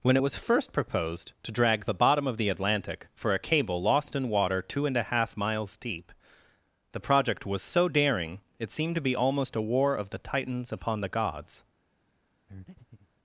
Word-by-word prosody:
When 130 +1 +6
it 135 - +5
was 140 -1 0
first - - +1
proposed 85 +1 -3
to 115 - -7
drag 110 -2 +3
the 110 - -1
bottom 145 +9 +4
of 125 -4 -2
the 110 -3 +1
Atlantic 100 +1 -1
for - - -1
a - - +1
cable 105 - +1
lost 145 +7 +2
in 130 -3 -1
water 95 -3 +2
two 140 +8 -3
and 135 -3 -1
a 120 - +3
half 115 -3 0
miles 110 -1 -2
deep, 90 -9 -8 0.8
the - - -7
project 140 -5 +2
was 100 -1 -2
so 180 0 +2
daring 110 - +2 0.2
it 115 -3 -6
seemed 165 +2 -2
to 165 - 0
be 130 -2 +1
almost 130 -1 0
a - - +1
war 135 +5 +2
of 100 -1 -5
the - - -7
Titans 125 -2 -4
upon 110 -2 -3
the 95 - -3
gods. - - -4
115 Hz, 190 wpm, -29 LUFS, 100-140 Hz, 0.8 s, When